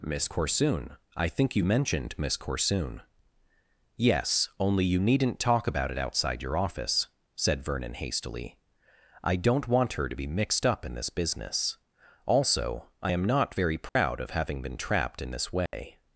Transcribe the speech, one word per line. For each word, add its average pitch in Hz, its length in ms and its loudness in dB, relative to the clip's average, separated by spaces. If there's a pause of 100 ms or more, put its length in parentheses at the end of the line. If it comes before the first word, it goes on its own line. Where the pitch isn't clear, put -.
"Miss 73 240 -2
Corsoon. 82 680 0 (220)
I 85 100 0
think 135 280 2
you 95 80 4
mentioned 92 540 0
Miss 73 200 -2
Corsoon." 67 640 -2 (960)
"Yes, 110 500 2 (100)
only 95 280 4
you 90 120 4
needn't 123 420 2
talk 120 280 2
about 67 240 -2
it 65 60 -4
outside 62 440 -2
your 67 140 -2
office," 87 520 -2 (280)
said 71 260 0
Vernon 65 300 -4
hastily. 60 640 -6 (640)
"I 92 140 2
don't 117 320 2
want 120 260 2
her 69 140 -2
to 60 80 -4
be 69 100 -4
mixed 90 400 0
up 120 200 0
in 62 80 -6
this 60 160 -6
business. - 680 -4 (480)
Also, 60 640 0 (140)
I - 100 0
am 90 140 2
not 123 320 2
very 82 240 2
proud 60 420 -2
of - 100 -6
having 76 300 -2
been 64 160 -6
trapped - 460 0
in 64 80 -4
this - 200 -4
way." - 460 -2 (180)